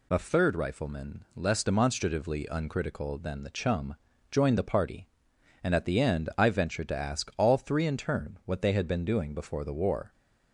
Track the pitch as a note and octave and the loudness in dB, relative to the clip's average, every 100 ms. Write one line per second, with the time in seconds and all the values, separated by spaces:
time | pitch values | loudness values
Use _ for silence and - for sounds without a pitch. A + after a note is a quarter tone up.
0 | _ F2+ - E3 F3+ E2 C#2 - D2+ C#2+ | _ -2 2 2 4 2 -4 -4 -8 -6
1 | C#2 D#2 - - F2+ A2 - G2+ B2 - | -10 -12 -14 -2 0 2 2 4 4 2
2 | F#2 D#2 C#2+ D2+ D2 E2 D#2 - D#2+ - | 0 0 -2 -4 -2 -4 -2 -2 -4 -6
3 | D2 C#2+ D#2 C#2+ C#2 - B2+ F#2+ C#2 C#2+ | -6 -6 -6 -8 -10 -4 -2 -2 -4 -10
4 | _ _ _ C#3 C#3 A2 - G#2+ E2 - | _ _ _ 2 4 2 2 0 0 -6
5 | - _ _ _ _ _ F#2+ E2+ - F#2 | -16 _ _ _ _ _ 2 2 4 2
6 | C#3 E2 D#2+ - A2+ G2 E2 - D#2 C#2+ | 2 2 -2 2 2 4 -2 -2 -6 -4
7 | C#2+ D2+ - - G#2+ C3 - D3 D#3+ C3+ | -4 -6 -8 2 4 4 2 0 0 -2
8 | - C3+ D2+ - - F#2 G#2 G2+ E2 F2 | -2 -4 -4 -12 -6 0 2 2 0 0
9 | E2+ A2 D2+ D2 - D2+ D2 D2 F#2+ D2 | 0 0 -2 -6 -6 -6 -4 -2 0 0
10 | - _ _ _ _ | -6 _ _ _ _